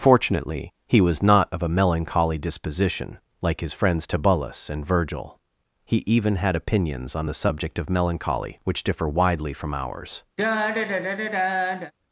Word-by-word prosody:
Fortunately 130 -3 +4
he - - +6
was 85 -4 +3
not 100 -3 +7
of 95 -1 -6
a 85 - 0
melancholy 85 -2 +2
disposition, 90 +6 -2 0.2
like 85 -1 -1
his 80 -3 -3
friends 90 -4 +1
Tibullus - - +1
and 75 0 -6
Virgil. 85 0 -2 0.5
He - - 0
even 105 -2 +3
had 95 -1 +1
opinions 80 - -1
on 80 0 -3
the 75 - -3
subject 80 +1 -1
of 85 - -4
melancholy 90 -2 -1
which - - -1
differ 80 - -1
widely 85 -3 +1
from 75 +1 -7
ours. 65 -3 -6
85 Hz, 140 wpm, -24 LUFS, 75-95 Hz, 0.5 s, not